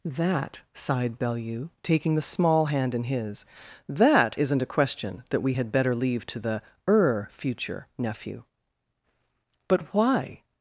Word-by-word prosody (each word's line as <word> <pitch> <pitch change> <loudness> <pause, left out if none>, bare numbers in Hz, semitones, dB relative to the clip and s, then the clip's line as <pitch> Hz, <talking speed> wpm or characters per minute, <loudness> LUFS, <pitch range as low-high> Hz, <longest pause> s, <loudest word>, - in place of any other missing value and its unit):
"That," 165 -1 -2
sighed 125 -3 -2
Bellew, 120 +3 -4
taking 160 -1 +2
the 155 - +1
small 160 +1 +3
hand 135 -4 -1
in 120 0 -2
his, 120 -5 -4 0.4
"that - - +5
isn't 140 -2 +1
a - - 0
question 125 -8 -1
that - - 0
we 130 0 +1
had 125 -4 -3
better 130 -2 +3
leave 120 -1 -1
to 120 - -7
the 110 -1 -3 0.3
er 170 - +4
future, 130 -6 -6
nephew." - - -7 1.2
"But 180 -4 +1
why!" 230 +6 +2
130 Hz, 140 wpm, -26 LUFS, 120-155 Hz, 1.2 s, that